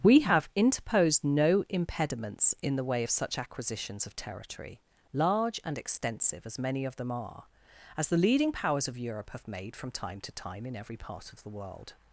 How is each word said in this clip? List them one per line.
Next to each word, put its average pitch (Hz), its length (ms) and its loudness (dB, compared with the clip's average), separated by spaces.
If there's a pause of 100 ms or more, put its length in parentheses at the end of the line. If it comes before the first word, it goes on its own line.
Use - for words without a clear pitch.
We 262 180 12
have 196 340 4
interposed 202 680 4
no 151 460 4
impediments 151 920 -2
in 139 120 0
the 131 80 -2
way 123 200 0
of 117 100 -2
such - 260 -2
acquisitions 113 720 -8
of - 80 -14
territory, - 640 -12 (340)
large 208 520 2
and 147 120 -2
extensive - 720 -4
as 113 100 -10
many 135 280 -2
of 131 100 -6
them 123 160 -6
are, 120 340 -8 (520)
as 156 100 0
the 170 100 2
leading 269 360 4
powers 147 340 0
of 123 100 -8
Europe 113 340 -6
have - 180 -10
made 95 260 -8
from 127 160 -10
time 95 300 -8
to - 100 -12
time 95 340 -10
in 127 120 -8
every 107 180 -10
part - 380 -12
of - 100 -20
the 107 60 -14
world. 98 460 -12 (180)